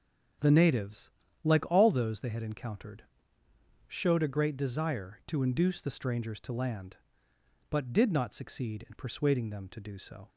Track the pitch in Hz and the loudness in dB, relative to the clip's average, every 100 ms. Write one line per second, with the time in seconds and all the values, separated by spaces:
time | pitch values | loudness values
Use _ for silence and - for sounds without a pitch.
0 | _ _ _ _ 143 147 170 123 101 - | _ _ _ _ 6 6 6 4 -4 -10
1 | - _ _ _ 156 156 - 180 220 135 | -16 _ _ _ 2 2 4 6 6 4
2 | 113 110 123 110 110 107 117 104 107 104 | 0 -2 -4 -4 -6 -6 -8 -8 -12 -16
3 | _ _ _ _ _ _ _ _ _ - | _ _ _ _ _ _ _ _ _ -2
4 | 180 170 156 143 151 135 135 123 160 123 | 2 4 2 0 0 0 -2 -2 -2 -2
5 | 92 107 - 147 131 127 180 180 143 - | -6 -14 -4 0 2 4 2 2 -6 -4
6 | 127 120 113 107 - 120 131 107 92 - | -2 -2 -4 -8 -6 -4 -4 -4 -10 -18
7 | _ _ _ _ _ _ _ 151 127 131 | _ _ _ _ _ _ _ -4 0 2
8 | 233 156 120 - 123 - 120 107 - - | 4 2 -2 -6 -12 -6 -6 -6 -10 -10
9 | 123 - 147 131 113 104 95 - 101 98 | -10 0 2 2 -2 -6 -10 -12 -12 -12
10 | - 101 98 | -14 -16 -18